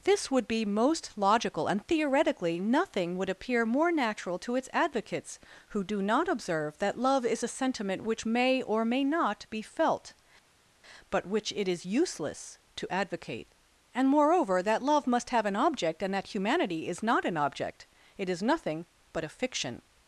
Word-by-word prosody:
This 395 -4 +3
would 255 -5 +2
be 225 -1 0
most 235 +11 +1
logical, 200 -5 +2
and 205 - -1
theoretically 290 - +2
nothing 205 - 0
would 190 0 -3
appear 230 +5 0
more 300 +9 +3
natural 215 - -1
to 240 +6 -4
its 260 0 -2
advocates, 300 - -1 0.3
who 205 -2 -3
do 200 +2 -3
not 230 - +2
observe 160 - -2
that 200 0 -1
love 265 +2 +3
is 230 +1 0
a 235 - -4
sentiment 220 -8 -2
which 225 +1 -3
may 250 +2 +3
or 220 +1 0
may 245 +4 +1
not 280 -7 0
be 220 0 -5
felt, 315 +9 -1 1.0
but - - 0
which 210 +3 -1
it 205 -2 -2
is 180 -1 -3
useless 265 - -2 0.2
to - - -7
advocate; 180 -2 -5 0.4
and 260 +2 +3
moreover, 295 - +5
that 220 +5 +1
love 295 0 +3
must 245 -1 +1
have 230 -3 +2
an 200 -1 0
object, 205 - +1
and 195 0 -2
that 195 -1 -2
humanity 215 - 0
is 175 - -6
not 240 - +3
an - - -1
object. - - -3 0.3
It 195 -3 -5
is 185 +2 -3
nothing 235 - 0 0.3
but 165 - -4
a 155 - -6
fiction. 255 +10 -4
225 Hz, 175 wpm, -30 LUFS, 195-270 Hz, 1.0 s, moreover